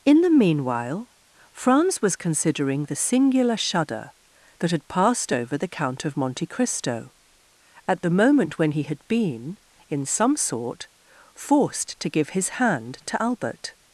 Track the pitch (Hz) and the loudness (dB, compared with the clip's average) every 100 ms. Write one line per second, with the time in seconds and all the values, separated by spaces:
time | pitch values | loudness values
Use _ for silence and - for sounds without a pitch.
0 | - 302 359 311 190 151 127 120 120 175 | 6 6 8 6 6 4 0 -2 -4 -6
1 | 240 _ _ _ _ - 254 269 370 359 | -8 _ _ _ _ -2 2 4 2 0
2 | 202 - 175 156 165 151 139 135 147 147 | -2 -2 -2 0 0 0 -2 -2 -4 -4
3 | - 254 269 262 240 226 - 180 156 110 | 0 4 4 4 2 0 -2 -2 -2 -6
4 | - _ _ _ _ _ 170 170 _ 185 | -12 _ _ _ _ _ -2 -2 _ 0
5 | 208 240 - 123 120 143 180 - 139 131 | 2 2 -2 -4 -2 -4 -6 -4 -4 -4
6 | 160 143 131 131 165 - 247 - 139 117 | -6 -4 -4 -4 -8 -4 -4 -4 -6 -6
7 | 123 _ _ _ _ _ _ - - 185 | -10 _ _ _ _ _ _ -12 -4 -2
8 | 180 180 240 294 170 - 156 151 143 156 | 0 4 4 4 2 0 0 0 -4 -8
9 | _ 226 202 113 127 196 _ _ _ 147 | _ -2 -2 -4 -10 -12 _ _ _ -6
10 | 135 - 233 294 - 120 120 - - _ | -4 0 0 0 -2 -4 -6 -10 -16 _
11 | _ - - - - 285 185 - - - | _ -20 -20 -18 0 2 2 -4 -10 -8
12 | 165 156 151 190 180 - 247 143 113 131 | -4 -2 -2 -4 -6 0 0 0 -6 -14
13 | - - 226 247 120 - - _ _ | -8 -4 -2 -2 -6 -8 -16 _ _